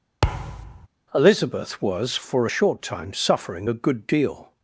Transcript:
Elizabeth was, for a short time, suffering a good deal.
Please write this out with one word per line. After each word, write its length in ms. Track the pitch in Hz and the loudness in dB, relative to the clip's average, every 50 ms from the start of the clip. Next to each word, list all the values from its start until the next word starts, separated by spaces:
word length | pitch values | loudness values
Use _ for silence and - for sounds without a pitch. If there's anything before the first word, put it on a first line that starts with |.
| _ _ _ _ - - - - - - - - - - - - - _ _ _ _ _ - | _ _ _ _ 0 0 0 -6 -10 -12 -12 -14 -14 -16 -18 -20 -20 _ _ _ _ _ 2
Elizabeth 640 | 135 143 190 214 - 165 131 - 101 - - - - | 6 6 6 6 6 0 -4 -4 -8 -8 -8 -8 -4
was, 360 | 131 101 92 95 117 123 - | -2 -2 -2 -2 -4 -4 -4
for 280 | - - - - 127 120 | -6 -6 -2 0 0 0
a 60 | 107 | 0
short 340 | - - 208 190 127 - | 2 2 2 2 2 -2
time, 320 | - - 104 87 80 95 95 | -6 -8 -8 -8 -8 -8 -6
suffering 560 | - - - 175 - - - 98 90 101 117 | -2 2 2 2 2 0 -8 -8 -4 -2 -2
a 60 | 117 | -2
good 320 | 113 - 151 135 113 104 | 0 0 0 0 0 -2
deal. 440 | - 151 151 139 98 65 - - - _ _ | 0 2 2 2 0 -2 -8 -18 -20 _ _